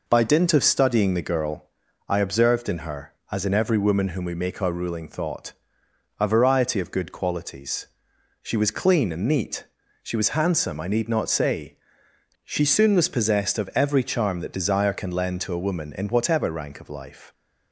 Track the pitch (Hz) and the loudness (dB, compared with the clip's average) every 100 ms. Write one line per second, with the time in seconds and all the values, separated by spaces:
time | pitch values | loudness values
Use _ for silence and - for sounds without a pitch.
0 | _ 120 113 156 175 147 - - 131 120 | _ 4 6 4 4 2 2 2 2 4
1 | 98 90 80 85 78 78 _ _ _ _ | 2 0 -2 -2 -2 -6 _ _ _ _
2 | - 101 95 101 120 120 - 87 78 71 | -2 0 0 4 4 4 0 -4 -4 -8
3 | 69 _ _ 101 95 101 113 110 101 101 | -10 _ _ -4 0 2 2 2 4 2
4 | 95 87 87 87 90 - 92 87 87 85 | 0 -2 -4 -2 -4 -2 -2 -2 -4 -4
5 | 80 - 80 71 - _ _ _ _ _ | -8 -6 -6 -8 -14 _ _ _ _ _
6 | _ _ 104 110 127 135 123 101 87 92 | _ _ 2 4 4 2 0 -2 -2 -4
7 | 87 - 90 87 - 69 71 - - _ | -4 -4 -4 -4 -8 -12 -8 -10 -10 _
8 | _ _ _ _ - 110 104 - 180 180 | _ _ _ _ -4 0 0 2 2 4
9 | 101 80 113 147 92 - - _ _ _ | 2 0 0 0 -2 -8 -14 _ _ _
10 | - 110 104 156 165 165 - 76 87 110 | -6 -2 -2 0 0 0 -2 -4 -2 -2
11 | 110 113 82 - 139 92 71 _ _ _ | 0 -2 -2 -2 0 -2 -8 _ _ _
12 | _ _ _ _ - - 147 - 214 196 | _ _ _ _ -10 -2 2 4 4 4
13 | 151 123 104 104 101 - 98 127 139 143 | 2 0 2 2 0 -2 -2 0 2 2
14 | 123 - 104 90 85 95 92 98 101 98 | 0 0 0 -2 -4 -4 0 2 2 -2
15 | 92 90 92 90 - 87 95 87 76 71 | -4 -2 -2 -4 -4 -4 -2 -4 -6 -6
16 | 98 117 - 160 104 80 73 - - 71 | 0 0 2 0 0 -4 -8 -12 -12 -12
17 | 67 - - _ _ _ _ | -12 -16 -20 _ _ _ _